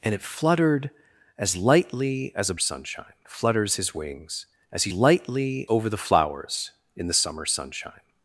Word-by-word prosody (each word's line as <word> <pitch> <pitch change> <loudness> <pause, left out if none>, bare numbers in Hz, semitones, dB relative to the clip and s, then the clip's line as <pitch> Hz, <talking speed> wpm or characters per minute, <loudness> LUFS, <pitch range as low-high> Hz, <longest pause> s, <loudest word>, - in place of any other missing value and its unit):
And 110 - 0
it 100 - -10
fluttered 155 -1 +1 0.5
as 100 -3 0
lightly 135 - +2
as 100 -1 0
a 95 - -4
sunshine - - -4
flutters 110 -3 +1
his 95 -1 -2
wings, 70 -2 -9 0.3
as - - +1
he 100 - -3
lightly 135 - +2
over 110 0 +1
the 110 - -4
flowers 75 -7 0 0.2
in 85 - -7
the 85 - -5
summer - - +2
sunshine. - - -4
110 Hz, 155 wpm, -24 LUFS, 95-135 Hz, 0.5 s, lightly